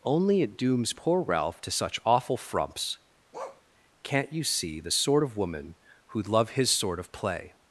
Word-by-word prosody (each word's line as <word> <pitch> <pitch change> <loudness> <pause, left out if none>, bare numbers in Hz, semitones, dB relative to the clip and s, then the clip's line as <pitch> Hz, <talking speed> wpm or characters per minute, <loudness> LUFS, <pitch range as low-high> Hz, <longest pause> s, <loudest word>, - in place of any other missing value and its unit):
"Only 185 +7 +3
it 105 - -2
dooms 125 -3 +1
poor 175 +3 +1
Ralph 165 - -1
to - - -8
such - - -1
awful - - +3
frumps. - - -3 1.0
Can't 140 +3 -1
you 160 -1 -3
see 80 - 0
the 85 +1 -8
sort 145 +1 +5
of 125 -8 -3
woman 85 -8 -6 0.3
who'd 105 -2 -5
love 110 +1 +3
his 130 -4 +2
sort 90 -1 +2
of 90 - -15
play?" - - -6
120 Hz, 170 wpm, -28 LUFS, 95-150 Hz, 1.0 s, sort